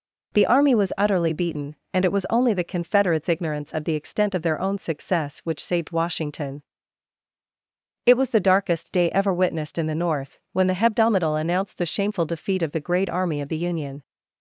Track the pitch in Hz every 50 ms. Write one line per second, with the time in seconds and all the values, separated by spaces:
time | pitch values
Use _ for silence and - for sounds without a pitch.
0 | _ _ _ _ _ _ _ 208 202 - 240 277 294 285 254 214 202 185 - -
1 | 202 208 202 180 170 165 160 156 175 170 - 147 143 143 151 _ _ _ - 185
2 | 185 175 160 202 185 - 220 240 254 254 208 180 170 - - 175 170 _ - 202
3 | 202 185 165 156 - - 170 - 175 160 151 147 147 - - 160 151 - 156 151
4 | - - - - 208 202 - 170 156 170 156 - - 196 202 196 - - 156 -
5 | - - 190 170 151 143 - - _ 165 156 - - - 185 170 156 - 165 165
6 | 165 170 - - 160 147 - - 151 135 135 147 _ _ _ _ _ _ _ _
7 | _ _ _ _ _ _ _ _ _ _ _ _ _ _ _ _ _ _ _ _
8 | _ 233 247 233 269 247 - 208 180 196 185 196 - - 170 160 - - - 185
9 | 175 175 - 190 190 202 180 170 185 - - 160 151 - - 175 160 160 151 160
10 | 175 175 156 139 135 - - _ _ _ _ 190 185 185 185 175 220 233 208 -
11 | 220 233 220 185 170 156 151 151 156 165 175 185 196 - - - 175 - - -
12 | 196 208 208 - 165 151 170 - - - 190 185 175 147 - 160 143 - 175 180
13 | 190 - - 180 185 175 151 147 143 147 160 156 170 175 170 165 147 139 135 139
14 | _ _ _ _ _ _ _ _